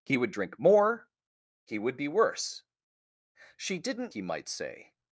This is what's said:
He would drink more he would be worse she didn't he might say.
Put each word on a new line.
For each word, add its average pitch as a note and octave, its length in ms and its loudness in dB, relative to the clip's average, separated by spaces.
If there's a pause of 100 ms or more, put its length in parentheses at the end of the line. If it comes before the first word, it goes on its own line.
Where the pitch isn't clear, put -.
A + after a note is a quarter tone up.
He C#3 120 0
would A#2+ 140 0
drink F#2+ 280 -6
more G#3 500 6 (580)
he A2 120 -6
would B2 180 -2
be C#3+ 120 -4
worse - 560 0 (920)
she - 220 -6
didn't A#3 360 -6
he G#2+ 120 -6
might E2 280 -4
say. - 440 -10 (200)